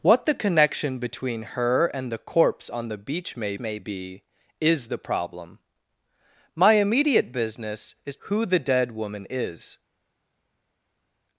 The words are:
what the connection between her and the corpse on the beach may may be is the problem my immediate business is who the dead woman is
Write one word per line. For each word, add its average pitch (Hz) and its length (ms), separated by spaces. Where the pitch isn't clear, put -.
what 214 240
the 302 80
connection 151 640
between 120 460
her 123 500
and 131 180
the 113 60
corpse - 540
on 117 160
the 110 100
beach 143 400
may 104 220
may 110 160
be 95 460
is 156 260
the 117 120
problem 87 600
my 196 200
immediate 214 580
business 110 640
is 139 160
who 220 220
the 180 140
dead 127 320
woman 104 380
is 110 480